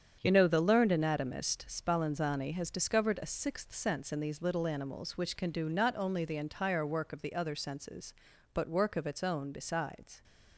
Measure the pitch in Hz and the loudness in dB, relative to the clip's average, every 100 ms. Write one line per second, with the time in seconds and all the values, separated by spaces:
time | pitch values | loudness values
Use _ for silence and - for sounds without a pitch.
0 | - - 185 196 180 160 175 226 226 170 | -20 -2 6 8 8 6 6 6 6 4
1 | 156 151 131 139 - - - - - 170 | 4 2 0 -4 -4 -6 -8 -6 0 0
2 | 156 147 147 143 135 170 170 185 - 220 | 0 0 0 0 -2 -4 -4 -4 2 2
3 | 214 202 - - 285 - - - 226 143 | 2 -2 -4 -6 -6 -6 -12 -4 -2 -2
4 | - 147 151 151 175 175 165 143 139 135 | -4 -4 -4 -2 -2 0 -2 -2 -6 -8
5 | - - 175 - 175 160 160 165 233 226 | -8 -4 -6 -2 -4 -2 -2 2 0 0
6 | 190 185 160 151 151 - 190 175 151 160 | -2 -2 -2 -4 -6 -4 0 0 0 -2
7 | 151 151 - 175 160 147 - 139 - - | -4 -8 -6 -4 -4 -4 -6 -8 -10 -12
8 | - - - - _ - 160 165 208 170 | -14 -18 -20 -20 _ -4 0 0 2 0
9 | 151 143 185 156 139 147 - 165 147 - | -4 -4 -2 -2 -4 -8 -4 -4 -4 -10
10 | - - - - - | -18 -20 -20 -20 -20